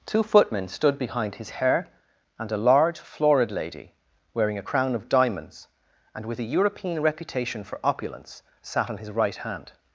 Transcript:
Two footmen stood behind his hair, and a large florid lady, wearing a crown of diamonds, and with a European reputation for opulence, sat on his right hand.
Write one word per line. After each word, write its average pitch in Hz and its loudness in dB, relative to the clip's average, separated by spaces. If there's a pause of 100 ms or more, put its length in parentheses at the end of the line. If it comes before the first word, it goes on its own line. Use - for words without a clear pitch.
Two 220 0
footmen - 4
stood 139 2
behind 117 -4
his - -12
hair, 135 0 (500)
and 110 -6
a 107 -2
large 135 4
florid 139 2
lady, 82 -6 (420)
wearing 107 0
a 98 -6
crown 131 0
of 110 -6
diamonds, 107 0 (480)
and 107 -10
with 113 -6
a 123 -4
European 175 -2
reputation 143 -2
for - -8
opulence, 101 -4 (180)
sat 113 -4
on 107 -6
his 104 -10
right 104 0
hand. 101 -10 (220)